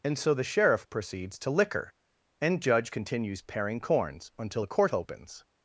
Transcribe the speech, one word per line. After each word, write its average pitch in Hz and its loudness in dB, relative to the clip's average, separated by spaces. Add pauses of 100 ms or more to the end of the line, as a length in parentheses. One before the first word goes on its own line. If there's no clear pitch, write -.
And 147 0
so 156 2
the 127 2
sheriff 160 4
proceeds 95 -6
to 135 -2
liquor, 185 0 (500)
and 170 0
judge 120 2
continues 110 -4
paring 107 -4
corns 95 0
until 110 -4
the 104 -2
court 202 2
opens. - -6 (180)